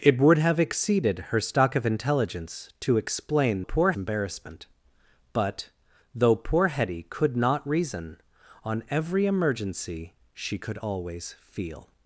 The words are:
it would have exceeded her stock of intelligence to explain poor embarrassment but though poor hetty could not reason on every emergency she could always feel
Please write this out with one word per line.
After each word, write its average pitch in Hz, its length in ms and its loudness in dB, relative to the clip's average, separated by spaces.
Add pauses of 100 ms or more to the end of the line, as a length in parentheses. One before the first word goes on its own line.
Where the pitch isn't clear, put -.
it 131 180 6
would 151 200 8
have 165 200 2
exceeded 160 600 0 (100)
her 113 100 0
stock 131 360 2
of 120 100 -2
intelligence 110 840 -2 (100)
to 123 180 2
explain 120 640 0
poor 165 360 2
embarrassment 98 680 -6 (680)
but 104 380 -2 (440)
though 117 220 6
poor 175 320 2
hetty 98 420 -4
could 135 260 0
not 127 300 0
reason 123 520 -4 (440)
on 110 280 -2
every 170 360 0
emergency 110 880 -2 (180)
she - 240 -6
could 104 220 -8
always 87 600 -6 (140)
feel 80 380 -8 (180)